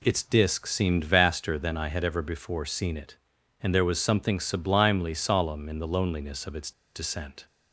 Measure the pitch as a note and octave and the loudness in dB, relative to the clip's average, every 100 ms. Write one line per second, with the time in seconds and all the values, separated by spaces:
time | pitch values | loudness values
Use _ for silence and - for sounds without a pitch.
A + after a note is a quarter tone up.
0 | A#2+ - - A2+ F#2+ - - - F#2+ F2 | 0 -2 2 4 4 2 -6 0 2 2
1 | D#2 F#2 F2+ - - D2+ E2 D#2+ D2+ E2 | 4 6 6 2 -4 -2 -2 -4 -4 -2
2 | E2+ D#2+ D#2 E2 - E2+ D2+ - F#2 D#2 | -2 -2 -4 -8 -6 -6 -6 -4 -4 -4
3 | - - _ _ _ _ G2+ F#2 F2+ E2+ | -10 -20 _ _ _ _ 2 4 4 2
4 | - G#2 - F#2+ - F#2 E2 G2 G#2+ G2 | 2 2 0 -2 -4 -4 2 4 4 4
5 | E2+ E2 - G2 E2 D2+ D2+ D#2 D#2+ F2+ | -2 -4 0 0 0 -4 -8 -6 -2 0
6 | F#2 D#2 D2 C#2+ - D2+ - _ _ - | 0 -2 -8 -10 -10 -10 -12 _ _ -10
7 | - - C#2+ - - _ _ | -8 -8 -10 -16 -20 _ _